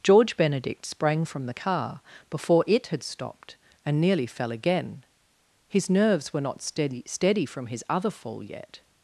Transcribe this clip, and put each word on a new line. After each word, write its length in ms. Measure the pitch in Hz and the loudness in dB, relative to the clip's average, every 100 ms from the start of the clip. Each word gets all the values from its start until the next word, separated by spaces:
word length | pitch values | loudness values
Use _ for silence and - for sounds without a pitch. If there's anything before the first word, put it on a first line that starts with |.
George 320 | - 202 233 | 8 6 6
Benedict 500 | - 156 139 123 - | 2 0 0 -4 -10
sprang 400 | - - 151 156 | -12 -2 0 0
from 200 | 165 143 | -2 -6
the 80 | 123 | -8
car 500 | - 190 175 117 156 - - _ | -6 -4 -2 -4 -10 -18 -20 _
before 340 | 160 - 170 170 | -8 4 4 6
it 200 | 226 - | 2 0
had 160 | 151 | -6
stopped, 540 | - - 123 - - - _ _ | -6 -10 -12 -12 -20 -20 _ _
and 140 | 147 147 | -2 2
nearly 260 | 175 185 | 4 2
fell 260 | 120 - 120 | -2 -4 -6
again. 520 | 117 165 180 - 135 _ _ _ _ _ _ _ | -2 0 0 -2 -12 _ _ _ _ _ _ _
His 220 | 196 - | -2 2
nerves 420 | 185 220 180 - | 4 4 2 0
were 100 | 156 | -4
not 200 | 139 - | -4 -6
steady 420 | - - 143 123 | -8 -2 -2 -4
steady 400 | - - 185 208 | -10 0 2 2
from 220 | 139 - 117 | -2 -6 -8
his 160 | 117 - | -8 -2
other 200 | 170 202 | -2 -2
fall 320 | - 113 110 | -6 -10 -10
yet. 380 | 104 - - - _ _ | -12 -14 -16 -20 _ _